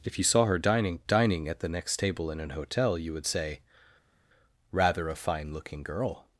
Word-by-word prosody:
If - - -7
you - - 0
saw 115 0 +7
her 95 -4 +2
dining 100 -2 +2
dining 105 -7 +3
at 85 - -6
the - - -4
next 85 +1 -2
table 85 -5 -2
in 80 - -8
an 80 -2 -8
hotel 85 - 0
you 80 -1 -6
would 80 -2 -5
say, 75 -2 -1 1.1
"Rather 90 -3 +2
a 80 - -6
fine 75 -2 -4
looking 75 -1 -10
girl!" - - -5
85 Hz, 195 wpm, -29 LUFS, 80-95 Hz, 1.1 s, saw